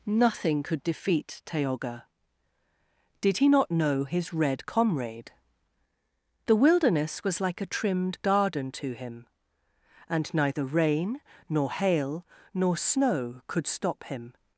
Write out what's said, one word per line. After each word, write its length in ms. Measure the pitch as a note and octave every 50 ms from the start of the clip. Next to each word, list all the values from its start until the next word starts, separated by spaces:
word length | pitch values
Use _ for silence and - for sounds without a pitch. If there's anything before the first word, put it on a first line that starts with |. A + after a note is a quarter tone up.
| _
Nothing 580 | G3+ G#3 A3+ B3 A#3 - - - E3 D3+ D3 C#3+
could 180 | - E3 C#3+ _
defeat 580 | E3+ D#3+ - - G3+ F3 D3+ - - - - _
Tayoga. 600 | - E3 D#3 C#3+ C3+ C3 B2 - B2 A#2+ A#2+ - _ _ _ _ _ _ _ _ _ _ _ _ _ _ _ _ _ _ _ _ _ _ _
Did 160 | - G3 F#3
he 100 | - C#4
not 220 | C#4+ C#4+ C#4 - _
know 340 | E3+ E3 D#3+ D3 C#3 C3+ C#3
his 300 | C3+ F3 F3+ E3+ - E3+
red 320 | D#3+ D#3 C#3 C3+ C3 -
comrade? 640 | - - - A#3 A3 F3 C#3 B2 A2+ A2+ A2+ B2+ - _ _ _ _ _ _ _ _ _ _ _ _ _ _ _ _ _ _ _ _ _ _ _
The 80 | - A3
wilderness 720 | G#3 C4 D#4 F4 F4 E4 B3 F3 D3 D3+ D#3 - - -
was 160 | G3 F3 -
like 200 | G3 F#3 F3 -
a 60 | G3+
trimmed 560 | F#3 - - - G#3 F#3+ F#3 F#3 F#3 F3+ -
garden 480 | - G3+ G3 G3+ G3+ G3 - D3 C3 C3
to 200 | - - - C3+
him, 340 | A#2+ A2+ B2+ B2 A#2 A#2 A#2 _ _ _ _ _ _ _ _ _ _ _ _ _ _ - - _
and 240 | F3 D#3+ D3+ -
neither 320 | - D#3+ D3 C#3 - D3+ C#3
rain, 560 | C3 D3 E3 D#3+ D#3 D3 D3+ F3 G3+ B3+ D4 _ _ - - _ _
nor 220 | D#3 D#3 C#3 C3
hail, 540 | - - G3 F#3+ F3 D3+ C#3 C3+ D3 E3+ - _ - - - _ _
nor 220 | F#3 F#3 F3+ F3
snow 640 | - - - - C4+ C#4 B3+ F#3+ C#3 B2 A#2+ B2+ B2+ _ -
could 180 | - F3 C#3+
stop 380 | - - - - F#3 D3 _ -
him. 300 | - C#3+ B2 A#2+ B2 - _ _ _ _